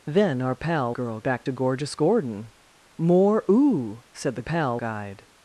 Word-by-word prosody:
Then 155 -4 +2
our 130 0 -1
pal 150 -7 -2
girl 120 -2 -6
back 130 -3 -2
to 140 - -3
Gorgeous 130 +2 -3
Gordon. 120 - 0 0.5
"More 185 +6 +4
ooh!" 165 - +3
said 140 -6 -5
the 125 - -7
pal 150 -5 -2
guide. 105 -4 -8
130 Hz, 155 wpm, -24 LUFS, 120-170 Hz, 0.5 s, More